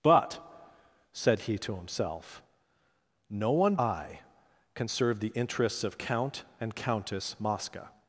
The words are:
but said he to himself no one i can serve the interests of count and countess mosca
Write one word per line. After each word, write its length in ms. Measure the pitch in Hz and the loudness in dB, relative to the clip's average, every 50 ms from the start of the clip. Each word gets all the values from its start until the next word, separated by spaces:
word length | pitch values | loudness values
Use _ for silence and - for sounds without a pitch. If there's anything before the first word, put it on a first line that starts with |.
| - | 8
but 360 | 147 170 - - - - - - - - - - - - - _ _ _ _ _ _ _ | 8 8 8 6 2 -10 -12 -14 -18 -20 -20 -20 -20 -20 -20 _ _ _ _ _ _ _
said 280 | - - 127 113 101 | 2 4 4 4 4
he 160 | - - 110 98 | 0 -4 -4 -2
to 160 | - - 104 | -2 -6 -8
himself 680 | 92 87 - - - 107 82 80 82 - - - - - _ _ _ _ _ _ _ _ _ _ _ _ _ _ _ _ _ | -8 -10 -8 -4 -4 -2 -2 -4 -8 -12 -16 -20 -20 -20 _ _ _ _ _ _ _ _ _ _ _ _ _ _ _ _ _
no 220 | 104 101 107 113 | -4 0 2 2
one 240 | 139 165 190 202 202 165 | 4 4 4 4 4 2
i 420 | 120 113 92 80 76 71 - - - - _ _ _ _ _ _ _ _ _ | 2 0 0 -4 -6 -12 -14 -18 -20 -20 _ _ _ _ _ _ _ _ _
can 140 | - 120 110 | -4 -4 -2
serve 300 | - - 127 120 117 104 | 0 2 2 2 2 0
the 140 | 107 110 - | -2 -4 -2
interests 480 | 120 120 113 - - 120 110 - - | -2 -4 -2 2 2 2 2 2 -2
of 140 | - 101 - | -4 -4 -4
count 480 | - - - 120 117 127 139 - - - - - _ | -6 -4 -2 -2 0 -2 -4 -6 -10 -16 -18 -10 _
and 160 | 117 110 - | -8 -8 -6
countess 640 | - - 127 117 107 98 - 101 98 - - - - | -4 -2 0 0 0 -2 -4 -6 -6 -6 -6 -8 -4
mosca 520 | 107 107 104 98 - - - 82 - - - _ _ | -2 -2 0 -2 -4 -10 -10 -14 -16 -16 -20 _ _